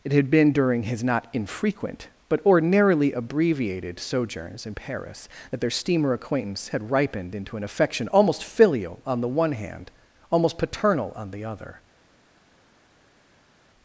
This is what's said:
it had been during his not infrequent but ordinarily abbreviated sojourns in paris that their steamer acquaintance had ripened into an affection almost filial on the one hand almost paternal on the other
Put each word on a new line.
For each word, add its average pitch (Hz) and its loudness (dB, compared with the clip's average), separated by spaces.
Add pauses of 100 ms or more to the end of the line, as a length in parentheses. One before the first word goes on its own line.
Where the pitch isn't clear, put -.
it 139 -4
had 143 4
been 151 6
during 127 2
his 113 -4
not 123 0
infrequent - -4 (200)
but - 0
ordinarily 175 6
abbreviated 120 -2
sojourns 104 -6
in 107 -10
paris 98 -12 (220)
that 123 -6
their 123 0
steamer 156 0
acquaintance 117 -4
had 110 -6
ripened 120 -2
into 101 -10
an 104 -6
affection 160 -2
almost 196 4
filial 120 2
on 127 -2
the 120 -2
one 151 0
hand 90 -10 (400)
almost 165 2
paternal 160 0
on 107 -10
the 101 -10
other 110 -12 (2000)